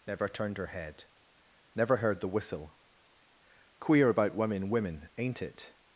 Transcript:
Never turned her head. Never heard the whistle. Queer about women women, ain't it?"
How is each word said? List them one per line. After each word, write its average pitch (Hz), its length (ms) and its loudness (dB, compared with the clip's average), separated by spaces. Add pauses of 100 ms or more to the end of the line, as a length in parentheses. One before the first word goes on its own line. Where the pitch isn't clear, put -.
Never 101 200 -2
turned 104 300 -4
her 92 100 -4
head. 80 380 -12 (680)
Never 113 220 4
heard 101 240 0
the 101 60 -4
whistle. 92 520 -4 (1000)
Queer 143 300 6
about 104 260 2
women 101 360 0
women, 87 440 -2
ain't 123 280 -6
it?" - 320 -12 (200)